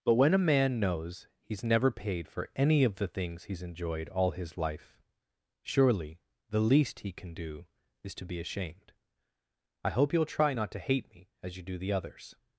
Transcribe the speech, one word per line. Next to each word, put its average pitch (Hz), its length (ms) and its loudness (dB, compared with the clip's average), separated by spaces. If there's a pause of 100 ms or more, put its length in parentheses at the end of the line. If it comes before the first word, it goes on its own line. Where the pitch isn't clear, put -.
But 117 120 4
when 139 180 4
a 190 60 4
man 135 400 2
knows 87 480 -2 (120)
he's - 240 -8
never 117 280 4
paid 90 360 -4
for - 280 -8
any 143 280 4
of 107 120 2
the 98 120 -2
things 85 360 -4
he's 90 180 -6
enjoyed 82 480 -4
all 92 220 2
his 85 260 -6
life, 78 440 -6 (600)
surely 95 600 2 (280)
the 107 100 2
least 127 420 4
he 98 100 -4
can 85 220 -12
do 80 340 -8 (360)
is 98 120 -10
to 95 100 -10
be 87 140 -6
ashamed. 85 540 -8 (920)
I 95 80 2
hope 131 220 2
you'll 165 120 2
try 151 280 0
not 110 200 -2
to 104 60 -8
hate 131 340 -2
me 90 160 -20 (140)
as 90 140 -8
you 92 60 -10
do 90 160 -6
the 95 140 -2
others." - 440 -6 (220)